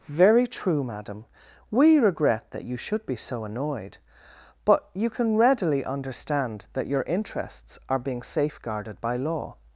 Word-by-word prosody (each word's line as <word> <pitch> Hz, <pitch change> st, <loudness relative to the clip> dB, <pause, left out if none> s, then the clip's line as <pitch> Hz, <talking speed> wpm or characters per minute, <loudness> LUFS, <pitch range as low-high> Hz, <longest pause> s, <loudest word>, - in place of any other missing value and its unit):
"Very 205 Hz, +11 st, +6 dB
true, 180 Hz, -, -1 dB
madam. 105 Hz, -2 st, -9 dB, 0.4 s
We 300 Hz, +7 st, +7 dB
regret 150 Hz, -, +2 dB
that -, -, -9 dB
you 125 Hz, -, -6 dB
should 215 Hz, -, -3 dB
be 130 Hz, -, -3 dB
so 115 Hz, 0 st, -3 dB
annoyed. 115 Hz, -2 st, -6 dB, 0.7 s
But -, -, +4 dB
you 225 Hz, +4 st, -1 dB
can 225 Hz, -1 st, 0 dB
readily 200 Hz, -, +4 dB
understand 135 Hz, -4 st, -3 dB
that 130 Hz, -, -3 dB
your 135 Hz, -1 st, 0 dB
interests 175 Hz, -, -4 dB
are 135 Hz, 0 st, 0 dB
being 125 Hz, -1 st, -5 dB
safeguarded 115 Hz, -9 st, -2 dB
by 120 Hz, +1 st, -2 dB
law. 155 Hz, +5 st, -4 dB
140 Hz, 150 wpm, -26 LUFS, 120-200 Hz, 0.7 s, We